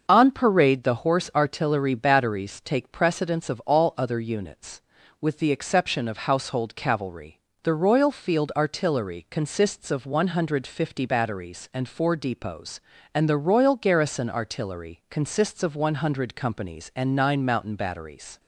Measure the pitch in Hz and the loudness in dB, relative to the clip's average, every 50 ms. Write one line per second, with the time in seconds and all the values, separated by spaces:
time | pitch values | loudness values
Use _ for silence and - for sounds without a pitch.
0 | _ - 185 220 254 269 262 - 254 226 190 185 143 135 135 131 - 131 120 117 | _ 6 8 8 8 6 4 4 2 4 6 6 6 6 6 4 2 0 0 2
1 | - 160 170 180 - - - 151 147 139 - - 165 147 151 143 139 135 131 110 | 0 0 0 0 0 0 0 0 0 0 0 -2 0 0 0 0 2 0 -2 0
2 | - 143 139 139 123 113 104 98 98 101 - - _ - 156 127 - _ - - | 2 4 4 4 4 2 -2 -4 -6 -8 -12 -16 _ -4 -4 -4 -4 _ -2 0
3 | 175 165 170 - 190 160 170 165 - - 127 107 - - 147 156 165 160 - - | 0 0 2 -2 -4 -2 -2 -4 -2 -6 -8 -6 0 2 4 4 4 2 0 -2
4 | 131 120 120 117 113 113 113 107 95 78 - _ - - - - _ _ _ _ | -4 -2 -2 -4 -2 -4 -4 -4 -6 -10 -14 _ -18 -20 -20 -20 _ _ _ _
5 | _ _ _ _ - 156 151 - 165 151 139 - - - - 180 175 - - 147 | _ _ _ _ -4 -4 -2 0 0 0 0 -2 -2 2 2 2 2 2 -4 -4
6 | 120 113 107 - - - 139 135 - - - 123 117 110 - - - 143 117 104 | -4 -4 -6 -6 0 0 0 0 0 -4 -4 -4 -4 -4 -8 -6 -2 -2 0 0
7 | 101 92 85 85 76 78 _ _ _ _ _ _ - 165 160 156 175 196 233 269 | -2 -10 -10 -14 -16 -18 _ _ _ _ _ _ -2 -2 0 2 2 4 4 4
8 | 285 294 247 - - - 165 156 151 143 - 143 156 147 - - - 170 147 127 | 4 2 0 -4 -4 -2 0 0 0 -2 0 -2 -2 -2 -2 -2 -2 0 0 0
9 | 104 95 85 87 - _ - 165 151 - - - 202 202 - _ - - 147 131 | -2 -4 -8 -12 -14 _ -4 -4 -4 -4 0 0 0 0 0 _ -6 -6 -6 -4
10 | - 135 135 151 180 185 160 175 170 147 151 139 127 - - - 160 - - - | -4 -4 -2 0 0 0 0 -2 -2 0 -2 -4 -4 -6 -6 -6 -6 -4 -2 -6
11 | 131 117 131 120 113 107 104 95 87 87 87 - - - - 131 131 - - - | -2 0 0 0 0 0 -2 -8 -8 -12 -14 -16 -18 -10 -6 -6 -6 -6 -4 -2
12 | 160 170 170 147 147 131 117 _ - 98 82 78 85 - - - _ _ - - | 0 0 0 0 -2 -6 -6 _ -6 -8 -8 -10 -14 -16 -18 -18 _ _ -20 -20
13 | _ _ _ 147 160 156 151 143 143 170 202 240 262 277 277 233 - 202 180 160 | _ _ _ 0 2 2 2 0 2 2 4 6 6 4 2 2 2 2 4 4
14 | 151 143 - - 123 117 - 117 110 _ - - 113 95 90 87 85 82 85 _ | 2 0 -2 -4 -4 -4 -4 -4 -6 _ -6 -6 -6 -6 -6 -10 -12 -14 -16 _
15 | _ _ - 156 147 - - - 214 - - - - 165 143 139 151 151 156 135 | _ _ -4 -4 -4 -2 0 -2 -2 -2 -2 -4 -4 -4 -2 -2 -2 -2 0 -2
16 | 156 151 143 131 131 107 - - - 120 104 - 101 90 82 78 - - _ 127 | -2 -2 -2 -2 -4 -6 -6 -6 -4 -4 -4 -4 -8 -10 -10 -14 -16 -12 _ -4
17 | 131 135 135 139 135 139 143 139 131 127 120 110 - 107 107 98 104 92 87 85 | -2 0 2 2 2 2 2 0 0 0 0 -2 -2 -6 -6 -4 -4 -6 -6 -8
18 | 80 78 71 69 - - - _ _ | -12 -14 -16 -18 -18 -20 -20 _ _